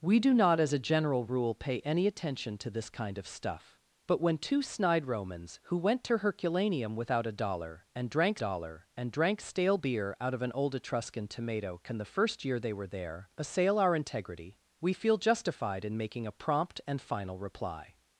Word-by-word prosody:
We 205 +8 +7
do 265 +3 +6
not, 180 -9 +7
as 150 -2 +4
a 145 - +4
general 145 -3 +2
rule, 120 -1 +1
pay 130 +1 -3
any 170 +6 +3
attention 135 - -3
to - - -6
this 115 -2 -5
kind 100 -3 -6
of 95 - -10
stuff; - - -8 0.3
but - - +4
when 165 -2 +3
two 280 - +1
snide 170 - +2
romans, 95 -8 -6
who 175 - 0
went 215 +8 +2
to 235 - +4
Herculaneum 180 - 0
without 115 0 0
a 110 -2 -6
dollar 90 -4 -4
and 125 0 -4
drank 170 - +3
dollar 85 -6 -5
and 120 0 -5
drank 185 - +2
stale 190 +2 +2
beer 120 - -1
out 130 +1 -1
of 125 - -4
an 125 -1 -1
old 140 +2 0
Etruscan 120 -4 -4
tomato 110 -5 -5
can 115 +6 -7
the 105 -2 -7
first 225 -1 +1
year 130 -3 0
they 115 -3 -3
were 100 -1 -6
there, 90 -1 -8
assail 185 +7 +3
our 185 -4 +6
integrity, 95 - -6 0.2
we 180 +2 +3
feel 220 +3 +4
justified 175 - +1
in 105 +1 -3
making 110 +1 -4
a 105 -1 -9
prompt 155 +3 0
and 140 -1 -2
final 95 -5 -5
reply. 100 0 -8
125 Hz, 200 wpm, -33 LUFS, 105-175 Hz, 0.3 s, We